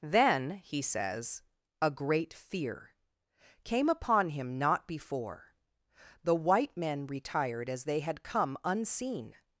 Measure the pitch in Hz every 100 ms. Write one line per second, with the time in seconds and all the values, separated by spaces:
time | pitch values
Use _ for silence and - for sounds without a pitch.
0 | 151 196 269 143 131 196 - 147 131 107
1 | 98 92 120 - _ _ _ _ 156 139
2 | 143 156 160 - - 190 135 101 - _
3 | _ _ _ _ - _ - 233 294 320
4 | - 214 180 147 127 131 143 175 - 160
5 | - 139 110 87 - _ _ _ _ _
6 | - - 170 170 156 196 285 - 160 143
7 | 139 139 - 160 135 117 120 127 143 147
8 | 151 151 - - 156 139 180 202 220 -
9 | 254 202 110 - _ _